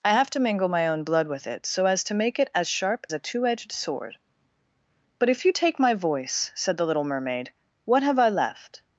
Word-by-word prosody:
I 210 Hz, +1 st, +5 dB
have 270 Hz, +4 st, +4 dB
to 280 Hz, -, -2 dB
mingle 205 Hz, -7 st, +2 dB
my 170 Hz, -2 st, +1 dB
own 155 Hz, -1 st, -1 dB
blood 160 Hz, 0 st, +1 dB
with 140 Hz, -1 st, -7 dB
it -, -, -7 dB
so 185 Hz, -, +1 dB
as 190 Hz, -1 st, +3 dB
to 210 Hz, -, -3 dB
make 230 Hz, +6 st, 0 dB
it 275 Hz, -1 st, +3 dB
as 175 Hz, -, +1 dB
sharp 195 Hz, +7 st, -1 dB
a 155 Hz, -, -2 dB
two 240 Hz, +10 st, -4 dB
edged 240 Hz, -2 st, -2 dB
sword."" -, -, -6 dB, 1.0 s
But 245 Hz, -, +2 dB
if 255 Hz, +4 st, +2 dB
you 370 Hz, -, +6 dB
take 335 Hz, -5 st, +1 dB
my 250 Hz, -2 st, +5 dB
voice." 155 Hz, -10 st, -2 dB
said 185 Hz, -3 st, -1 dB
the 170 Hz, -, +1 dB
little 155 Hz, -2 st, 0 dB
mermaid," 130 Hz, -3 st, -4 dB, 0.4 s
what 260 Hz, +4 st, +4 dB
have 280 Hz, -2 st, +3 dB
I 235 Hz, -, +7 dB
left? 360 Hz, -, -3 dB
195 Hz, 225 wpm, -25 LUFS, 160-250 Hz, 1.0 s, I